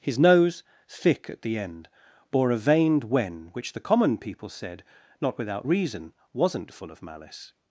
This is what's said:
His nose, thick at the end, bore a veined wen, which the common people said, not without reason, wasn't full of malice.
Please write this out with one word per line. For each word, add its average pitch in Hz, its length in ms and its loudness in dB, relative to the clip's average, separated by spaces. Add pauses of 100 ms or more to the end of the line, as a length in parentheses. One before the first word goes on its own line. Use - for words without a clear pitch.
His 120 180 -4
nose, 175 440 6 (260)
thick - 400 0
at - 140 -14
the 113 140 -4
end, 85 300 -10 (440)
bore 131 200 2
a 120 60 2
veined 151 480 4
wen, 95 480 -2
which - 200 -10
the - 60 -10
common 196 380 2
people - 320 -12
said, 90 340 -14 (380)
not 135 160 -2
without 104 320 -6
reason, 131 480 -2 (200)
wasn't 127 400 -4
full 85 180 -16
of 82 100 -20
malice. 78 520 -18 (180)